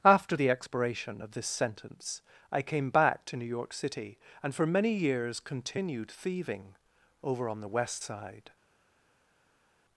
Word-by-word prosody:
"After 195 -2 +10
the 140 -5 +5
expiration 120 -5 0
of 110 0 -12
this 120 -2 -4
sentence 120 -6 -3 0.3
I - - +3
came 140 -1 -1
back 155 +4 +6
to 150 - -6
New 120 -1 -5
York 120 0 -4
City, 110 -7 -5 0.2
and 145 -3 -3
for 160 - +4
many 195 +7 +4
years 130 - +1
continued 135 - -4
thieving 120 - -5 0.4
over 125 -3 -1
on 110 0 -4
the 105 - -8
West 120 +3 -1
Side. - - -9
125 Hz, 145 wpm, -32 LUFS, 115-155 Hz, 0.4 s, After